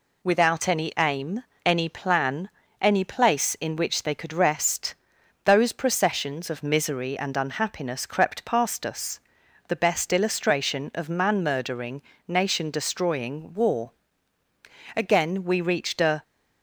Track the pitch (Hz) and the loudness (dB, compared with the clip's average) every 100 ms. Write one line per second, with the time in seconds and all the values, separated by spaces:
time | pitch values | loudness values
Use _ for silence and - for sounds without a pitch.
0 | _ _ 185 170 165 165 - 160 156 - | _ _ 0 4 4 4 0 0 -2 0
1 | 156 139 139 208 - _ 175 170 165 - | 0 0 -4 -8 -10 _ 0 0 0 -6
2 | 190 175 131 143 190 _ _ _ 208 202 | 0 0 0 -2 -8 _ _ _ 2 2
3 | 185 - 240 147 - - 160 160 170 - | 0 2 4 4 -2 -2 -4 -2 -2 -2
4 | - 147 151 160 165 151 - - - - | -4 -6 -6 2 2 2 -2 -2 -8 -12
5 | _ _ _ _ - 202 240 - 262 - | _ _ _ _ 4 6 4 0 -2 2
6 | 175 - 143 147 - 151 147 156 151 135 | 0 0 -6 -8 -8 -6 0 0 0 -4
7 | 131 139 139 135 135 - 214 - 131 127 | -4 -4 -4 -2 -4 -2 -4 -4 -8 -6
8 | - - - - - 233 240 - 117 - | -6 2 0 0 -2 0 0 -2 -8 -6
9 | - - _ _ _ _ - 170 170 170 | -10 -10 _ _ _ _ -8 0 0 0
10 | - 180 214 - - 139 - 135 147 - | 0 2 2 0 0 0 0 -4 -6 -8
11 | 151 175 190 208 165 131 127 123 120 139 | -4 0 2 2 2 0 -2 -6 -6 -10
12 | - _ - 180 190 - 156 151 - - | -14 _ -2 0 2 0 -2 -2 -4 -2
13 | 180 147 120 147 165 175 226 123 117 _ | 0 0 -4 -8 -10 0 0 0 -6 _
14 | _ _ _ _ _ _ - - - - | _ _ _ _ _ _ -20 -20 -8 -6
15 | 202 196 156 190 175 180 170 175 - - | 2 2 4 -2 0 0 2 0 -2 2
16 | 165 151 _ _ _ _ | 2 2 _ _ _ _